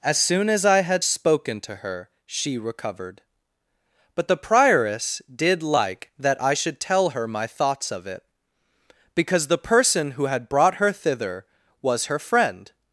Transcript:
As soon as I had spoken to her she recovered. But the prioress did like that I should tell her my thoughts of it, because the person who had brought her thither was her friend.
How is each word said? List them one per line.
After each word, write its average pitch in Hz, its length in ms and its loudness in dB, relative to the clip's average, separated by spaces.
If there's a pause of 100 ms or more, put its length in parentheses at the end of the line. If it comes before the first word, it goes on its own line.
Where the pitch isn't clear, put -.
As 147 160 0
soon 196 300 0
as 208 160 0
I 196 160 6
had 180 240 -2
spoken 143 600 0
to 101 140 -14
her 92 340 -10 (140)
she - 320 -6
recovered. 98 680 -10 (920)
But 170 140 -2
the 180 80 2
prioress 165 840 2 (140)
did 165 280 0
like 117 560 -2
that 139 240 0
I 139 120 2
should 151 260 -4
tell 190 300 0
her 117 160 -4
my 110 200 -6
thoughts 139 440 -4
of 95 160 -10
it, 92 160 -10 (920)
because 170 320 0
the 165 120 2
person 196 540 2
who 139 140 -2
had 131 220 -4
brought 165 280 4
her 202 160 2
thither 110 540 -4 (360)
was 123 240 0
her 147 120 -2
friend. 117 520 0 (220)